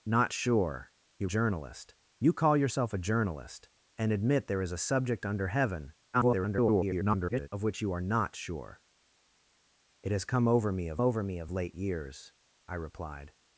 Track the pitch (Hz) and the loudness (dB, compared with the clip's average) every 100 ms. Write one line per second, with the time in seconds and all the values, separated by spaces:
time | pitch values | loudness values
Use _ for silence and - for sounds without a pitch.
0 | 107 117 117 - 123 113 87 65 - _ | 2 2 2 0 2 4 2 -2 -12 _
1 | _ _ 95 104 117 87 67 67 - _ | _ _ -2 2 2 0 -6 -14 -18 _
2 | _ _ 135 - 160 151 139 - 120 98 | _ _ 2 4 2 4 2 0 -2 -2
3 | 87 113 101 76 60 - - _ _ - | 0 2 0 -4 -12 -18 -20 _ _ -2
4 | 110 104 113 143 - 98 92 87 - 131 | 0 2 2 2 2 -2 -2 -4 -2 0
5 | 127 117 101 104 95 120 123 85 69 - | 0 -2 -2 -2 0 0 0 -2 -8 -16
6 | _ - 123 104 98 98 113 104 95 92 | _ 2 4 2 0 2 4 4 2 0
7 | 98 101 87 117 71 101 107 - 104 87 | 2 2 0 -2 -4 -4 -4 -2 -2 -2
8 | 92 113 101 - - 80 53 - _ _ | 0 0 0 -4 -8 -8 -10 -18 _ _
9 | _ _ _ _ _ _ _ _ _ _ | _ _ _ _ _ _ _ _ _ _
10 | 98 101 - 127 117 120 107 95 85 78 | -2 -2 0 2 4 4 4 0 -2 0
11 | 123 110 98 87 80 92 90 - 98 85 | 0 0 -4 -6 -4 -4 -4 -4 -4 -4
12 | 69 65 - _ _ _ - 87 80 - | -6 -14 -20 _ _ _ -10 -8 -8 -10
13 | 80 71 73 _ _ | -10 -10 -16 _ _